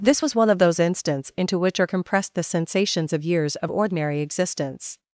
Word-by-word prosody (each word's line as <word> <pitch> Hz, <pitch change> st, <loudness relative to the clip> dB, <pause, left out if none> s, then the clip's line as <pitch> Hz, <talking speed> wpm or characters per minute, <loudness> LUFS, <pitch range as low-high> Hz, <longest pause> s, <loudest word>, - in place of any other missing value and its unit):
This 280 Hz, +6 st, +4 dB
was 305 Hz, -4 st, 0 dB
one 225 Hz, -1 st, +4 dB
of 205 Hz, -3 st, +4 dB
those 175 Hz, -2 st, +4 dB
instants 170 Hz, -5 st, -1 dB
into 185 Hz, 0 st, 0 dB
which 185 Hz, +1 st, +1 dB
are 180 Hz, -, +4 dB
compressed 190 Hz, +1 st, -2 dB
the 175 Hz, -, -2 dB
sensations 170 Hz, -1 st, -1 dB
of 155 Hz, -1 st, -2 dB
years 160 Hz, -3 st, 0 dB
of 170 Hz, -, -5 dB
ordinary 155 Hz, -8 st, -1 dB
existence. 150 Hz, -2 st, -4 dB
175 Hz, 195 wpm, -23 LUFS, 160-190 Hz, -, This